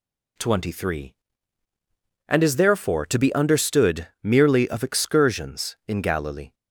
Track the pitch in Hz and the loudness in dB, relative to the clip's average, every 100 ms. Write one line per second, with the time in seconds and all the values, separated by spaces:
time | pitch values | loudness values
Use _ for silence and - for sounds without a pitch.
0 | _ _ _ _ 120 101 87 - 95 78 | _ _ _ _ -2 -2 -2 -6 -6 -6
1 | 67 _ _ _ _ _ _ _ _ _ | -10 _ _ _ _ _ _ _ _ _
2 | _ _ _ 151 160 135 196 202 - 80 | _ _ _ 2 2 4 2 2 0 -2
3 | 76 123 135 139 147 151 - 147 101 80 | -2 0 0 0 2 0 2 2 2 0
4 | 80 _ 101 123 147 127 123 110 127 - | -10 _ 0 4 4 4 0 -4 -4 -4
5 | - 160 139 92 69 69 - - - 104 | 0 2 2 0 -10 -10 -12 -12 -6 -4
6 | 90 78 73 71 69 _ _ | -2 -4 -4 -10 -16 _ _